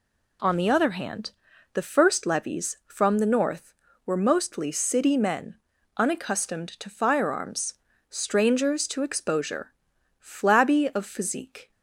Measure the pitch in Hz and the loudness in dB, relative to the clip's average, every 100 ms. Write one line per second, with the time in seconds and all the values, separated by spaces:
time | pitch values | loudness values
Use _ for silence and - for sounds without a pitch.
0 | _ _ _ _ 190 175 185 302 302 180 | _ _ _ _ 0 0 2 2 2 -2
1 | - - 214 _ _ - _ - - - | -8 -10 -12 _ _ -20 _ -6 0 4
2 | 349 - 170 160 - - - - _ - | 4 4 -2 -2 -2 -6 -8 -10 _ 0
3 | 202 208 214 233 160 165 _ _ _ _ | 2 2 2 2 0 -4 _ _ _ _
4 | - 185 208 349 - - 151 151 - 254 | -4 0 2 2 0 -6 -6 -4 -2 2
5 | 277 285 202 165 - - _ _ _ - | 2 2 0 -2 -10 -20 _ _ _ -2
6 | 240 330 - 196 - 165 170 - 202 - | 0 0 -4 -4 -4 -6 -8 -12 -18 -2
7 | 226 285 175 - - - - - _ _ | 0 2 0 -2 -6 -8 -8 -10 _ _
8 | _ - - 202 226 254 277 294 - - | _ -10 -2 2 4 2 0 -2 -4 -4
9 | 285 - - 156 147 76 - _ _ _ | -4 -4 -2 -2 -4 -8 -12 _ _ _
10 | _ _ - - 202 214 262 294 294 202 | _ _ -20 -2 4 6 6 4 2 -2
11 | 196 - 185 - - - - _ | -6 -6 -6 -6 -12 -20 -20 _